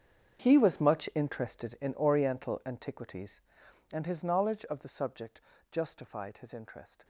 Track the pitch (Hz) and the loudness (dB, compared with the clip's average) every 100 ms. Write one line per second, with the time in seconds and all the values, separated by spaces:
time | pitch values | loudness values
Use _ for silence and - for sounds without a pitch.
0 | _ _ _ - 247 285 214 - 147 156 | _ _ _ 0 6 8 8 6 4 4
1 | - 151 147 - 123 - 113 - 139 - | 0 -2 -2 -2 -4 -4 -8 -6 -8 0
2 | 147 147 135 127 - 110 127 123 - - | 2 4 2 0 -4 -4 -6 -8 -10 -10
3 | 120 92 101 - _ _ - _ _ 160 | -12 -10 -10 -12 _ _ -20 _ _ -8
4 | 160 165 175 180 208 214 - 143 - - | -6 -4 0 0 0 -2 -6 -8 -6 -4
5 | 139 - 113 - _ _ _ 165 160 - | -4 -4 -14 -14 _ _ _ -4 -4 -8
6 | 123 113 98 - 120 117 110 - - - | -10 -8 -8 -10 -12 -12 -14 -16 -18 -18